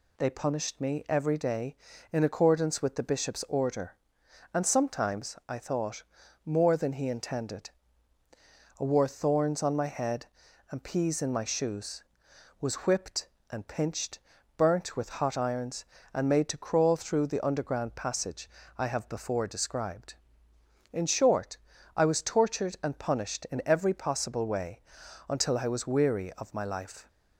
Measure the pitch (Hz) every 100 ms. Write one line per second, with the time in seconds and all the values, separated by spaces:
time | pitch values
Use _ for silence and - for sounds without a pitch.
0 | _ _ 135 - 151 151 - - 135 147
1 | - 151 147 151 139 113 127 - - -
2 | - 160 151 - 165 160 160 - 139 -
3 | 123 139 - - - 143 131 117 87 _
4 | _ _ _ - - 175 180 262 277 -
5 | 104 101 - - - 120 - 131 107 -
6 | - _ - _ - 156 170 165 147 135
7 | 135 117 - 123 113 101 - _ _ _
8 | _ _ _ _ _ - _ _ 139 143
9 | 135 - 151 147 151 151 147 147 147 -
10 | 117 120 - _ - _ _ 135 - 180
11 | 170 156 135 120 110 - 123 104 - -
12 | _ _ _ - - _ 139 - - 190
13 | - - - _ _ 113 - - 156 -
14 | - - _ _ _ - 160 180 - -
15 | 113 - 139 131 123 123 123 - - -
16 | - - 135 143 151 - - 165 160 165
17 | - 151 147 147 143 143 131 123 117 -
18 | 127 - 95 - - - - - 123 120
19 | - - - 120 107 110 - 127 107 92
20 | - - _ _ _ _ _ _ _ 160
21 | 170 - 262 131 - - _ - - -
22 | 156 156 - 226 226 - 185 - - 139
23 | - 131 101 - - 131 - 165 190 190
24 | 156 139 - 120 113 101 87 98 _ -
25 | - - - 139 - 120 123 120 - 135
26 | 143 107 92 - 110 107 101 95 95 -
27 | - _ _